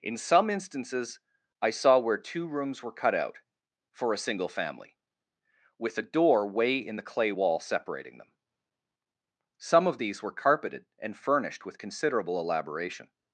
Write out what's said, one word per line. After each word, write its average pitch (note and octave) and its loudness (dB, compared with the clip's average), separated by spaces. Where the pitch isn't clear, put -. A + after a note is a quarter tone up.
In A2+ -6
some F#3+ 4
instances C3 -6
I A2+ 2
saw C3 6
where A2+ 2
two E3+ -8
rooms C#3+ -6
were A#2 -8
cut A#2 0
out, D2+ -2
for A#2 -2
a G2 -2
single F#2 -4
family, D2 -8
with A2+ -4
a - -2
door B2 4
way A#2 2
in A2 -8
the G#2 -6
clay A2 0
wall F#2+ 0
separating C2+ -6
them. - -20
Some E3+ 4
of C#3+ 0
these G#2+ -4
were F#2+ -6
carpeted C#3 0
and G#2+ -8
furnished C3+ -2
with F#2 -12
considerable G2+ -2
elaboration. E2 -4